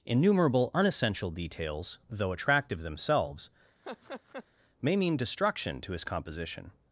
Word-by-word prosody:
Innumerable 135 - +4
unessential 120 - +2
details, 80 -2 -5
though 105 -4 -3
attractive 140 - +1
themselves, 80 -3 0 1.3
may 155 +10 +2
mean 175 -5 +2
destruction 125 -5 -1
to - - -8
his - - -2
composition. 80 +1 -7
120 Hz, 105 wpm, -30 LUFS, -, 1.3 s, Innumerable